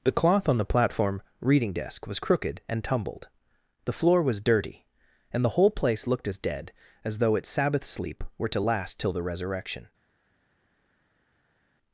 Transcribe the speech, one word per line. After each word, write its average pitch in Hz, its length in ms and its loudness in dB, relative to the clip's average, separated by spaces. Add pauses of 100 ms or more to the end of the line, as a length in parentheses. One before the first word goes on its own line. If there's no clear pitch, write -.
The 127 80 4
cloth 185 380 2
on 127 80 2
the 107 80 0
platform 101 560 0 (200)
reading 123 320 2
desk - 340 -8
was 104 120 -4
crooked - 520 -2
and 113 160 -4
tumbled, 101 420 -4 (560)
the 131 80 -2
floor 175 320 4
was 117 160 0
dirty, - 480 0 (460)
and 123 100 2
the 117 120 2
whole 190 160 6
place 117 360 0
looked 87 220 0
as 95 100 -4
dead 76 340 -6 (320)
as 110 140 -4
though 110 180 4
its - 140 -2
Sabbath 143 360 0
sleep - 380 -4 (140)
were 113 120 -2
to 104 120 0
last 101 400 -2
till 95 140 0
the 87 100 -4
resurrection. 90 640 -6 (2000)